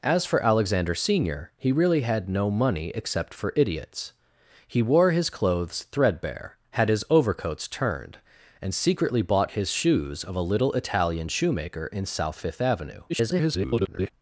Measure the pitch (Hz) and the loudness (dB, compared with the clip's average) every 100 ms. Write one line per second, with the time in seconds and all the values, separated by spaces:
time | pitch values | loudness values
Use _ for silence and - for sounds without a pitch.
0 | 127 175 - 147 117 110 98 95 87 85 | 2 0 2 2 4 4 4 0 0 -2
1 | - 202 92 71 87 _ 131 135 180 165 | 0 2 0 -4 -10 _ 0 2 4 2
2 | 117 113 92 95 101 104 127 85 82 - | 2 -2 0 0 2 2 2 0 -4 -6
3 | - 90 - - 101 - 120 78 - - | -4 -4 -6 -4 -2 2 2 0 -6 -12
4 | - _ _ _ _ - _ 123 113 156 | -14 _ _ _ _ -20 _ 0 4 4
5 | 180 170 165 - 98 87 87 - - 139 | 4 2 -2 0 0 2 -2 -8 -8 2
6 | 127 82 80 58 - _ _ - 110 107 | 2 2 -6 -8 -14 _ _ 0 2 2
7 | - 160 120 - 85 76 - - 127 73 | 4 4 4 -2 -4 -6 -8 -4 -2 -4
8 | - - _ - - _ 95 - 214 185 | -10 -18 _ -20 -20 _ -6 -2 0 0
9 | 165 120 92 98 101 - 95 - 170 131 | 0 0 2 2 2 -2 -4 0 2 2
10 | 71 73 - 90 87 104 131 127 - 98 | 0 -8 -6 -4 0 2 2 0 -2 0
11 | 85 82 78 - 175 110 78 82 80 98 | 0 0 -4 -2 0 0 -4 -8 -6 -6
12 | 95 - 80 - 87 - 127 113 71 - | -6 -4 -4 -4 -8 -2 0 0 -4 -12
13 | - 170 117 175 156 95 - 117 185 - | -8 -2 0 2 0 0 -2 0 -2 -2
14 | 190 _ | -6 _